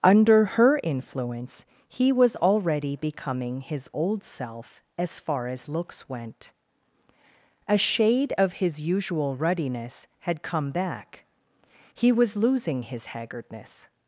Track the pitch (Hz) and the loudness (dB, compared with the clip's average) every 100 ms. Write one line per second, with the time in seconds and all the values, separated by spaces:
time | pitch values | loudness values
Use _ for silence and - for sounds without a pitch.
0 | 180 208 220 220 214 - 247 294 - 135 | 8 6 8 6 4 4 4 4 -2 -6
1 | - 135 123 120 123 - _ _ _ - | -6 -6 -6 -6 -10 -16 _ _ _ 0
2 | 254 254 247 - 180 214 175 151 143 139 | 2 4 4 4 2 4 2 0 -2 -2
3 | 156 - - 127 123 131 131 147 - 131 | -4 -4 -4 -2 -4 -6 -6 -8 -6 -4
4 | 175 214 - - 120 113 - - _ - | -2 -2 -8 -10 -10 -10 -16 -20 _ -6
5 | 175 - - 139 123 127 - 156 175 - | -6 -6 -4 -4 -2 -6 -6 -6 -6 -12
6 | - 123 117 - - _ _ _ _ _ | -10 -10 -10 -14 -20 _ _ _ _ _
7 | _ _ _ _ _ _ - 202 - - | _ _ _ _ _ _ 0 0 2 2
8 | 220 247 277 - 190 - 180 151 151 190 | 2 2 0 0 -2 0 -2 -2 -2 -2
9 | - 165 143 131 160 175 139 123 117 - | -2 -2 -2 -2 -2 0 -2 -4 -8 -14
10 | - _ - 165 - 160 143 151 185 113 | -20 _ -6 -6 -4 -4 -2 -2 -4 -6
11 | - - _ _ _ _ _ _ - - | -12 -20 _ _ _ _ _ _ -20 0
12 | 240 233 233 202 233 262 175 131 117 120 | 2 4 2 2 2 2 -2 -4 -6 -10
13 | - 117 117 123 - 110 107 - - _ | -10 -12 -10 -12 -12 -16 -16 -20 -20 _